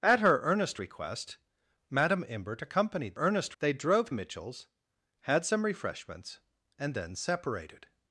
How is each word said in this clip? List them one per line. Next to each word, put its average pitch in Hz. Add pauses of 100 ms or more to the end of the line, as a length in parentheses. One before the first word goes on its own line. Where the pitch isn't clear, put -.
At 226
her 180
earnest 175
request - (520)
Madam 160
Imbert 110
accompanied 156
earnest. 180
They 147
drove 190
Mitchell's, 104 (520)
had 160
some 214
refreshments, - (380)
and 143
then 92
separated. 123 (240)